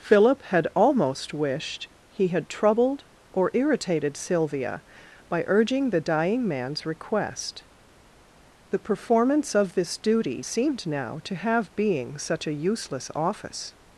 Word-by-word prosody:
Philip 230 +5 +7
had 170 -3 +2
almost 200 - +3
wished 150 -1 -3 0.2
he 190 -3 0
had 175 -3 -2
troubled 240 +6 +2 0.3
or 185 -1 +1
irritated 180 - +1
Sylvia 145 -8 -2 0.5
by 170 -2 0
urging 235 +7 +3
the 165 - +2
dying 175 +9 +1
man's 140 -2 -4
request: 160 +7 -4 1.1
the 195 - 0
performance 235 +7 +2
of 200 -4 +3
this 180 -2 -1
duty 225 0 0
seemed 240 - -1
now 145 0 -5
to 195 - -6
have 225 +2 -1
being 170 - -1
such 165 +2 -4
a 155 - -2
useless 185 +10 -3
office. - - -4
190 Hz, 130 wpm, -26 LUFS, 155-230 Hz, 1.1 s, Philip